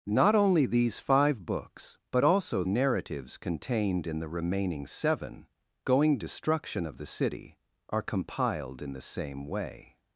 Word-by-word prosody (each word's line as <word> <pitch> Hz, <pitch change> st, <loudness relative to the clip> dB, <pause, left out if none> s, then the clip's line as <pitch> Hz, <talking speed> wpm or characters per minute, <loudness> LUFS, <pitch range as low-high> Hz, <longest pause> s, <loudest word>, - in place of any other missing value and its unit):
Not 180 Hz, -, +5 dB
only 195 Hz, -8 st, +6 dB
these 120 Hz, -2 st, +2 dB
five 135 Hz, -7 st, +3 dB
books, -, -, -7 dB
but 125 Hz, -, +3 dB
also 180 Hz, -, +3 dB
narratives 100 Hz, -, -1 dB
contained 90 Hz, -, -1 dB
in 80 Hz, -1 st, -3 dB
the 80 Hz, -, -5 dB
remaining 85 Hz, -2 st, -2 dB
seven, -, -, -2 dB, 0.4 s
going 140 Hz, +2 st, +4 dB
destruction 155 Hz, -, -2 dB
of 75 Hz, -, -11 dB
the -, -, -9 dB
city, -, -, -4 dB, 0.3 s
are -, -, -1 dB
compiled 65 Hz, -1 st, -3 dB
in 70 Hz, -2 st, -6 dB
the 65 Hz, -, -9 dB
same 70 Hz, +1 st, -6 dB
way. -, -, -7 dB
100 Hz, 140 wpm, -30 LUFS, -, 0.4 s, only